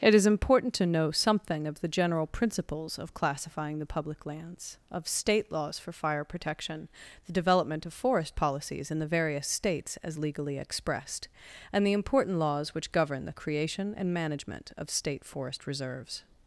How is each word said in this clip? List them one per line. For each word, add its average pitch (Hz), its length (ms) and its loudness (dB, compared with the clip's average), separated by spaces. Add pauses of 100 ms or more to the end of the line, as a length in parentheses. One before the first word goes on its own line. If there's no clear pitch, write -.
It 214 140 8
is 202 100 8
important 226 500 6
to 185 120 2
know 160 240 4
something 165 560 2
of 151 140 -8
the 170 60 -2
general 165 380 2
principles 160 720 -4
of - 160 -10
classifying 151 640 -2
the 151 80 -4
public 151 400 -6
lands, 160 520 -12 (120)
of 170 180 -6
State - 440 2
laws 156 260 -2
for - 140 -10
fire 151 320 -2
protection, 156 640 -8 (380)
the 175 60 -10
development 170 520 4
of 170 80 -10
forest 214 420 2
policies 147 540 -2
in 160 80 -2
the 156 80 0
various 156 420 0
States - 560 -2
as 156 140 -6
legally 147 420 -2
expressed, - 680 -6 (420)
and 202 160 4
the 202 60 4
important 202 460 2
laws 147 360 0
which - 180 -6
govern 147 340 2
the - 80 -8
creation 160 600 -4
and 180 180 0
management 151 640 -4
of 147 100 -8
State - 360 -4
forest 131 420 -8
reserves. 131 560 -8 (240)